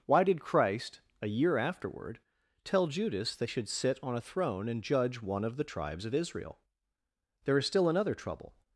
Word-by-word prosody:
Why 180 - +7
did 190 -5 +3
Christ - - +2 0.2
a 105 - -3
year 115 +12 +3
afterward, - - -4 0.4
tell 190 -3 +3
Judas 190 - -2
that 120 -2 -3
should 115 -2 -4
sit 130 +5 +1
on 125 -3 -3
a 120 - -2
throne 130 - -2
and 115 -2 -3
judge 125 0 +1
one 100 0 -3
of 115 +3 -3
the 150 - 0
tribes 80 - -7
of 115 - -6
Israel? 165 +4 -3 0.9
There 140 - +4
is 140 - +3
still 180 +5 +4
another 185 +6 +3
trouble. - - -9
130 Hz, 185 wpm, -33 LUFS, 115-170 Hz, 0.9 s, Why